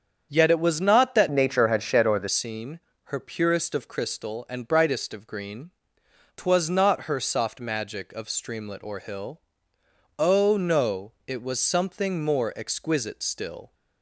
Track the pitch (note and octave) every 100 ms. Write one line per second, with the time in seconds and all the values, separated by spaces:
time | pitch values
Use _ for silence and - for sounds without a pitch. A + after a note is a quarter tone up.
0 | _ _ _ C#3+ D#3+ E3 E3+ D#3 G3 A3
1 | B3+ A3+ D#3+ C#3+ C3+ C3 A2+ A2 - B2
2 | A2 G#2 G2 - A#2+ A2 A#2+ E3 _ _
3 | _ C3+ - - E3+ E3+ - C#3+ - -
4 | A#2 - A2 A2+ - B2+ A#2 D#3+ E3 B2
5 | - G#2+ G2+ G#2 G2+ G#2+ E3 _ _ _
6 | _ _ _ - F3+ F3+ D#3+ F#3 G3 F3
7 | - C#3 - C3 A2+ - A#2 A2 G2+ G#2
8 | F#2+ - A2 - - A2+ G#2 G2+ G#2 G2+
9 | - G2 G#2 D#3+ _ _ _ _ _ _
10 | _ - E3 G3 G3+ G#3 F3+ D#3+ A#2 F#2+
11 | G2+ _ - B2+ B2+ B2+ - F3 F#3+ -
12 | G3 F3+ D3+ C#3+ A2+ - A2 - D#3 D#3
13 | G#2+ - - - F#2 D#2+ - _ _ _